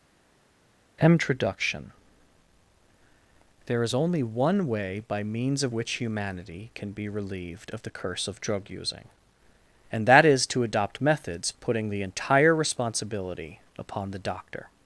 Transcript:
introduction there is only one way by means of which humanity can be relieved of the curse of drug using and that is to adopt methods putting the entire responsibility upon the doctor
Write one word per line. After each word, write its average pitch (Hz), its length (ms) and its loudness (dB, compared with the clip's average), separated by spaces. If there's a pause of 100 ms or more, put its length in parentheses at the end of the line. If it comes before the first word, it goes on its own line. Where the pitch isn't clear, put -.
(1000)
introduction 120 880 2 (1800)
there 120 160 2
is 113 100 -2
only 165 280 0
one 139 460 0
way 104 400 -2
by 104 160 -2
means 127 400 -2
of 120 100 -2
which 113 260 -4
humanity 101 800 -6
can 101 180 -8
be 104 140 -6
relieved 95 640 -8
of 107 120 -10
the - 80 -10
curse - 400 -6
of 95 120 -10
drug 104 300 -4
using - 380 -10 (800)
and 113 140 -2
that 135 220 10
is 135 220 6
to 123 160 0
adopt 104 360 -2
methods 131 600 -2
putting 110 260 0
the 101 140 -2
entire 139 520 4
responsibility 107 1040 -4 (180)
upon 98 320 -6
the 98 80 -8
doctor - 500 -8 (180)